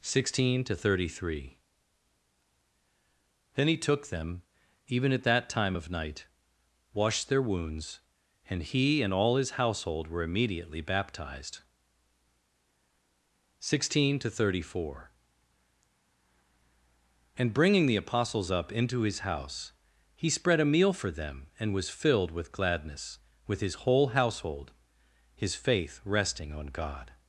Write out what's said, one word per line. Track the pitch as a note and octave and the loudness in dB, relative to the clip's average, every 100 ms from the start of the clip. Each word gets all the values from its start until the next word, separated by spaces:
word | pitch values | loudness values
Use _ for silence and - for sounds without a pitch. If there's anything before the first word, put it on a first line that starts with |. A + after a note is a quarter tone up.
Sixteen | - C3+ B2+ - B2+ B2+ | 0 0 0 2 2 2
to | B2+ | -2
thirty | F#2+ G#2 F#2+ E2+ - | 2 4 4 2 -2
three | F2 D#2 C2 - _ _ _ _ _ _ _ _ _ _ _ _ _ _ _ _ _ _ _ | -4 -4 -8 -18 _ _ _ _ _ _ _ _ _ _ _ _ _ _ _ _ _ _ _
Then | - D3 | 0 2
he | D#3+ | 2
took | - D3 - | 0 0 -2
them, | E2+ D#2+ F2 _ _ _ _ - | -6 -4 -8 _ _ _ _ -4
even | B2 C3+ | 0 2
at | C3 | 2
that | B2 A#2+ - | 4 2 2
time | B2 G2 | 0 2
of | F#2 D#2+ | 0 -4
night, | E2+ D#2 D2+ - _ _ _ _ _ _ | -6 -6 -8 -18 _ _ _ _ _ _
washed | G2+ A2 - - | 0 0 0 0
their | C3+ | 0
wounds, | B2 F#2 D#2+ D#2 D#2 - _ _ _ _ - | 2 0 -2 -6 -10 -16 _ _ _ _ -6
and | F#2 | -6
he | E2 C3 C3+ D3+ | -2 0 2 2
and | G#2 | 2
all | F#2+ A2+ B2+ | 4 4 2
his | B2+ - | 0 0
household | A#2+ G2+ F2+ D#2+ D#2+ | 0 0 -4 -4 -4
were | E2+ | -4
immediately | E2 F#2 A#2+ E2+ E2+ E2 | -2 0 0 -2 -6 -10
baptized; | D#2+ F#2+ G2 - C#2+ C#2 - - _ _ _ _ _ _ _ _ _ _ _ _ _ _ _ _ _ _ _ _ | -4 -4 -4 -10 -12 -12 -14 -16 _ _ _ _ _ _ _ _ _ _ _ _ _ _ _ _ _ _ _ _
sixteen | - D3 - D3+ C#3 C#3 | -2 0 2 2 4 2
to | A2+ | -2
thirty | - G#2 F#2 D#2+ F#2 | 2 2 2 -2 -6
four | D#2 C2+ - _ _ _ _ _ _ _ _ _ _ _ _ _ _ _ _ _ _ _ _ _ _ - | -6 -8 -18 _ _ _ _ _ _ _ _ _ _ _ _ _ _ _ _ _ _ _ _ _ _ 0
and | B2 | 0
bringing | A2 F3 G3+ D3 | 4 6 6 6
the | G#2 | 2
Apostles | - A#2+ A#2+ A2+ F2+ | 2 0 0 -2 0
up | F2+ D#2+ | -2 0
into | A2 A#2+ B2 | -2 0 0
his | G#2+ - | 0 -2
house, | G2 D#2 C#2 - - _ _ _ _ _ | -4 -4 -6 -12 -14 _ _ _ _ _
he | E3 | -2
spread | - F3+ D#3+ | 0 2 4
a | D3 | 4
meal | D#3 G3 | 4 4
for | F#3 F#2+ | 2 -4
them, | D#2 D2+ C2+ C#2 - | -4 -8 -8 -16 -4
and | G#2+ | -2
was | G2 F2+ | 0 -4
filled | - D#3 A#2 F2 | 0 4 4 2
with | E2 E2 | -4 -8
gladness, | - F#2 E2+ D#2 D2 - - _ _ - | -2 0 0 -4 -10 -12 -14 _ _ -6
with | G2 | -4
his | G2 - | -4 -2
whole | - C3 C#3 | 2 4 4
household, | C3 A#2+ - E2 C#2+ C#2 _ _ _ _ _ _ _ | 2 0 -2 -6 -8 -12 _ _ _ _ _ _ _
his | G2+ - | -4 -2
faith | - G#2+ D2 - G2 | 0 0 0 -10 -2
resting | G#2 F#2+ - D2+ | 0 0 -4 -8
on | D2+ D2 | -8 -8
God. | D#2 D2+ C#2 B1 - | -6 -6 -8 -14 -20